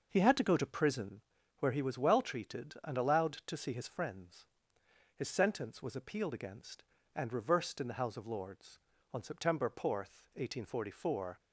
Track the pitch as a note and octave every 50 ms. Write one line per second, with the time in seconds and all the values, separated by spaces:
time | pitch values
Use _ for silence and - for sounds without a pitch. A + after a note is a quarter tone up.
0 | _ _ - G3 F3+ B2+ C4+ - - - F3 D3 C#3 - - - D#3 D3 B2+ B2+
1 | G2+ G2+ G2 G#2+ _ _ _ _ _ _ _ _ - C3+ A#2+ C#3+ C3+ C3 B2 B2+
2 | B2+ D#3 G3+ C4 - - - B2 G2+ _ - A#2+ B2+ D3+ - - - D#3+ C3+ B2+
3 | B2 C#3 D3 D#3+ D#3+ D#3 C#3 - _ - F#3 - - D3 A#2+ B2 A2+ - - -
4 | F3 B2+ F#2 F#2+ F2+ F2 - - - _ _ _ _ _ _ _ _ _ _ _
5 | _ _ _ _ C3+ - - - F#3+ A3 - - C#3 A2 - - - - - C3
6 | - - - G#3+ G#3+ E3 A#2+ G#2+ B2 F#2+ G2 A#2+ - - - - _ _ _ _
7 | _ _ _ D#3+ C#3 A2+ A#2+ B2 G#2+ C3 E3+ F3 E3 - - - C#3 A#2+ A#2 -
8 | B2+ A#2 G#2 A#2 G2 A2 A2+ G2+ F#2 F#2+ F#2+ _ - - - _ _ _ _ _
9 | _ _ - B2 - - - - - E3+ E3 D3+ C3 A2+ - - - D#3 A2 G2+
10 | G2 - - - - _ _ C#3 C3+ A#2+ - B2+ G#2 - - A#2+ G#2+ G2+ - -
11 | - F3 C#3+ G2+ F#2+ F2+ F2+ _ _ _